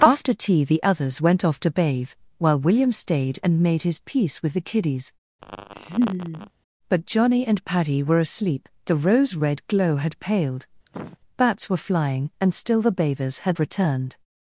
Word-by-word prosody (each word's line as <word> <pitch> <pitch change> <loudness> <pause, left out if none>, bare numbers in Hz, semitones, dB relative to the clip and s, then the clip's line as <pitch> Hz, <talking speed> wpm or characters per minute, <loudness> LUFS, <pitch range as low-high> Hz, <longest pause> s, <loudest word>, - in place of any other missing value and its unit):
After 280 -4 +6
tea 180 -9 +2
the 155 +3 +1
others 150 -7 0
went 175 +2 +3
off 155 -5 0
to 170 - +1
bathe, 145 -6 -1 0.3
while 155 -3 +3
William 225 - +3
stayed 140 - 0
and 170 -2 +2
made 165 -2 +2
his 170 -3 -1
peace 215 - -2
with 155 -3 -3
the 185 - -2
kiddies. 150 - -3 1.8
But 175 -2 0
Johnny 245 +2 +2
and 210 -3 0
Paddy 150 -6 0
were 165 +3 +3
asleep, 165 - -1 0.2
the 175 - +1
rose 205 - +3
red 150 -2 -2
glow 190 -8 +1
had 155 +2 -4
paled, 160 -11 -2 0.7
bats 240 -5 +2
were 190 - 0
flying, 150 -6 -2
and 190 -2 +2
still 225 +3 +2
the 235 - +3
bathers 140 -7 -2
had 180 -3 -2
returned. 145 -6 -2
170 Hz, 160 wpm, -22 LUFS, 145-195 Hz, 1.8 s, After